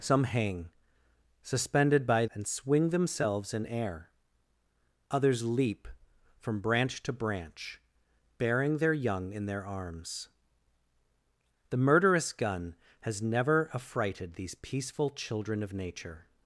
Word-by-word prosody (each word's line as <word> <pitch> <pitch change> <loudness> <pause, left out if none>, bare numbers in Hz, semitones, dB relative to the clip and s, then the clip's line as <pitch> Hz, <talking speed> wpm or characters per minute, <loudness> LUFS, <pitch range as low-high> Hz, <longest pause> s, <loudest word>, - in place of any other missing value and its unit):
Some 135 0 +5
hang, 100 -9 -2 0.7
suspended 145 +1 +3
by 115 -1 +5
and 105 0 -9
swing 150 +8 +2
themselves 155 - 0
in 110 -1 -3
air; 110 -9 -6 1.0
others 135 -4 +3
leap 115 - 0 0.5
from 110 -3 -4
branch 120 +5 +1
to - - -3
branch, 100 -9 -6 0.6
bearing 130 +6 +2
their 160 0 +5
young 100 -11 -2
in 105 -1 -6
their 100 -1 -5
arms. 90 -4 -8 1.4
The 125 - -2
murderous 165 +6 +6
gun 85 -4 -4 0.3
has 110 -2 -4
never 150 +8 +3
affrighted 100 -8 -4
these 90 -2 -9
peaceful 135 +2 -3
children 110 -6 -4
of 100 - -8
nature. 85 -3 -9
115 Hz, 115 wpm, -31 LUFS, 100-135 Hz, 1.4 s, murderous